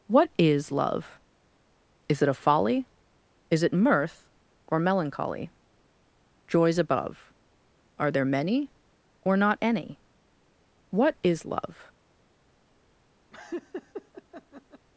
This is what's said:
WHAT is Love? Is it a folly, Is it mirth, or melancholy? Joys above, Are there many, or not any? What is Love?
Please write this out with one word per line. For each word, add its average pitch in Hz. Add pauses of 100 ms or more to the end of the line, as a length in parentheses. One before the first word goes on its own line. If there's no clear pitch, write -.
WHAT 277
is 147
Love? - (880)
Is 143
it 143
a 139
folly, 202 (640)
Is 160
it 170
mirth, 170 (380)
or 160
melancholy? 165 (960)
Joys 165
above, 139 (680)
Are 147
there 139
many, 170 (500)
or 190
not 208
any? 202 (920)
What 262
is 170
Love? - (3000)